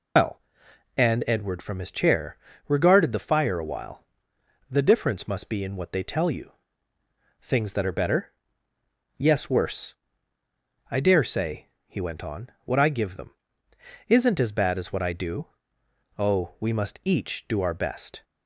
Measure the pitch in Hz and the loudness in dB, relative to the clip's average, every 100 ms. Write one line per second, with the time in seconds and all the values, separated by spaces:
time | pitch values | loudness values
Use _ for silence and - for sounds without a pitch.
0 | _ - - - _ _ - _ _ - | _ 2 2 -6 _ _ -20 _ _ 0
1 | 117 117 120 113 101 90 - 95 92 - | 2 2 0 -2 -2 -6 -6 -6 -6 0
2 | 175 92 76 - - - - 143 175 196 | 2 2 -2 -14 -20 -20 -2 2 6 6
3 | 156 107 - 156 135 87 78 60 55 - | 4 -4 0 0 2 -2 -4 -6 -8 -16
4 | _ _ _ _ _ _ _ 135 143 233 | _ _ _ _ _ _ _ 0 4 4
5 | 139 98 - 95 - 104 95 98 85 95 | 2 -2 -4 -4 -2 -4 -4 -6 -4 -4
6 | 92 156 170 90 - _ _ _ _ _ | -2 0 0 -2 -8 _ _ _ _ _
7 | _ _ _ _ - 127 107 - 95 90 | _ _ _ _ -2 -2 0 -2 -2 0
8 | 90 147 - _ _ _ _ _ _ _ | 0 0 -2 _ _ _ _ _ _ _
9 | _ _ 143 147 - 127 80 - - _ | _ _ 0 2 2 0 0 -4 -12 _
10 | _ _ _ _ _ _ _ _ _ 131 | _ _ _ _ _ _ _ _ _ 0
11 | 147 180 - 110 85 67 _ _ _ - | 4 4 2 -2 -2 -6 _ _ _ -6
12 | 87 82 82 76 120 _ - 127 156 127 | -6 -6 -10 -10 -12 _ -4 0 0 0
13 | 98 95 65 _ _ _ _ _ - - | -4 -6 -16 _ _ _ _ _ -20 -20
14 | _ 247 240 165 117 104 92 90 87 95 | _ 4 4 2 0 2 0 0 -4 -2
15 | 90 87 85 95 - _ _ _ _ _ | -2 -4 -4 -6 -8 _ _ _ _ _
16 | _ - 104 98 87 _ 113 110 101 - | _ -2 0 2 -2 _ -2 -2 -4 -4
17 | 190 160 - - _ 107 90 82 82 - | -2 -2 -2 -10 _ 0 0 -2 -4 -6
18 | - - _ _ | -14 -16 _ _